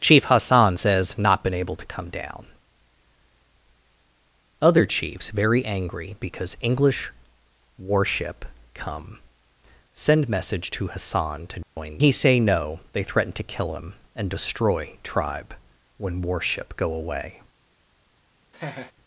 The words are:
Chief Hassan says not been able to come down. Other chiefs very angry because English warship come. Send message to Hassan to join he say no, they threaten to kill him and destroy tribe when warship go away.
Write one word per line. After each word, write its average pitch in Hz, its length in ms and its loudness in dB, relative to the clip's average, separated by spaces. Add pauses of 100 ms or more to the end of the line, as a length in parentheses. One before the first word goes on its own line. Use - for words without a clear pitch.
Chief 151 240 8
Hassan 113 520 6
says 95 420 2
not 101 240 2
been 95 100 0
able 90 220 -4
to - 100 -16
come 87 240 -10
down. - 380 -12 (2000)
Other 165 280 6
chiefs - 420 -4
very 110 340 2
angry 92 560 -6
because - 400 -6
English 127 520 0 (640)
warship 95 680 -2 (300)
come. 80 460 -10 (760)
Send 151 340 2
message 95 440 -2
to - 160 -6
Hassan 80 600 -2
to - 120 -10
join 80 400 -12
he 147 120 6
say 127 300 4
no, 85 400 0 (120)
they 101 100 -4
threaten 98 320 -2
to - 80 -6
kill 82 340 -6
him 82 180 -12 (220)
and 104 140 -4
destroy 85 720 0
tribe 73 520 -6 (440)
when 92 240 -4
warship - 540 -4
go 87 140 -2
away. 80 520 -8 (1600)